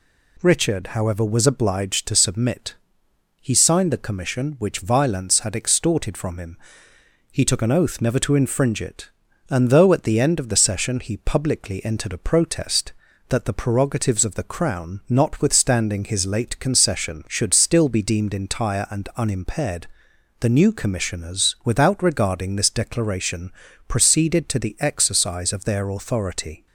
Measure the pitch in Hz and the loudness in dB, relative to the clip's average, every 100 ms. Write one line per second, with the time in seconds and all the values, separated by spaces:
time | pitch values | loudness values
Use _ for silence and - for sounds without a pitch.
0 | _ _ _ - 180 170 - 95 90 113 | _ _ _ 0 4 4 2 -4 -4 -2
1 | 110 104 110 117 123 127 107 95 98 - | 0 0 0 4 2 2 0 0 -2 -4
2 | - 107 - 101 123 - - - _ _ | 0 0 2 0 -2 -2 -12 -16 _ _
3 | _ _ _ _ - 120 - 170 185 123 | _ _ _ _ -2 2 4 4 2 -2
4 | - 98 85 - 143 139 101 - 92 123 | -4 -6 -6 -6 -6 -4 -6 -4 0 2
5 | 143 95 95 - 110 113 - - 165 160 | 2 -2 0 0 0 -6 -2 0 2 0
6 | - 90 95 87 85 85 - - - _ | -4 -8 -8 -8 -12 -16 -20 -20 -20 _
7 | _ _ _ - 131 123 113 156 151 - | _ _ _ -2 0 2 2 2 0 0
8 | 117 123 - 143 131 - 131 104 85 - | -2 0 2 2 2 2 0 0 -8 -12
9 | - _ _ _ _ 131 123 143 190 170 | -20 _ _ _ _ 2 6 8 8 6
10 | - 110 143 170 123 98 - 92 - 127 | 2 2 2 0 0 0 2 0 -4 -4
11 | - 98 - 147 151 113 - 95 110 110 | -6 -4 0 0 0 -4 -4 -6 -4 -4
12 | 101 92 - 165 165 - - - - - | -4 -6 0 2 2 -4 -4 -4 -4 -18
13 | _ _ _ 123 - - - 117 139 139 | _ _ _ -2 -2 -4 0 2 2 0
14 | - 110 110 - - - 165 87 82 98 | 0 2 0 -2 -8 -4 -2 -2 -8 -12
15 | - 123 156 - 143 - - 120 110 101 | 0 2 2 0 0 2 2 2 0 -4
16 | 101 104 95 107 120 - 131 123 - 92 | -4 -4 -2 -4 -4 -6 -2 0 0 -2
17 | - 78 - - 107 - - 170 151 117 | -8 -10 -10 -4 0 0 4 4 4 0
18 | 101 107 104 101 98 - 113 98 104 101 | 0 -2 0 -4 -6 -4 -2 -2 -6 -8
19 | 95 - 110 95 90 - 131 85 - - | -8 -4 -4 -4 -6 -4 -6 -6 -12 -20
20 | _ _ _ _ 117 123 208 214 107 90 | _ _ _ _ 2 6 4 2 -4 -2
21 | - 87 82 95 - - - 113 151 202 | -6 -8 -8 -2 -2 0 -2 4 4 4
22 | 180 139 101 90 95 98 - - 104 - | -2 2 0 0 -4 -2 -2 -2 -4 -4
23 | 107 92 - 87 90 - - - - 120 | -4 -4 -6 -8 -12 -16 -20 -20 -4 2
24 | - 156 160 165 - 123 107 - 147 - | 4 4 2 0 0 -4 -4 -2 -4 0
25 | - 101 98 87 90 101 - 101 98 98 | -2 0 -2 -4 -6 -4 -2 -2 -2 -6
26 | - 117 95 - 80 76 _ | -4 -2 -2 -6 -10 -14 _